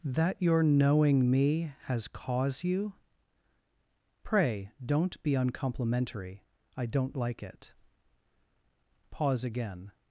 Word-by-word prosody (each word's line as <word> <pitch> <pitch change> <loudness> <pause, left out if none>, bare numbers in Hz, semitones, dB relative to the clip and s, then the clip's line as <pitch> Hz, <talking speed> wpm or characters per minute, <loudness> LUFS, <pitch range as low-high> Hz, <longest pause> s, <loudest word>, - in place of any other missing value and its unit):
"That 160 +6 0
your 165 -3 +4
knowing 145 -3 +5
me 145 +4 +2
has 120 -4 -3
cause 130 +4 -3
you? 190 +3 -1 1.3
Pray 115 - 0
don't 150 +8 -1
be 145 -3 +1
uncomplimentary; 125 -6 -2 0.3
I 125 - -3
don't 130 +3 -2
like 120 -3 -4
it." - - -15 1.4
Pause 135 -5 0
again. 105 -6 -6
130 Hz, 100 wpm, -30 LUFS, 120-150 Hz, 1.4 s, knowing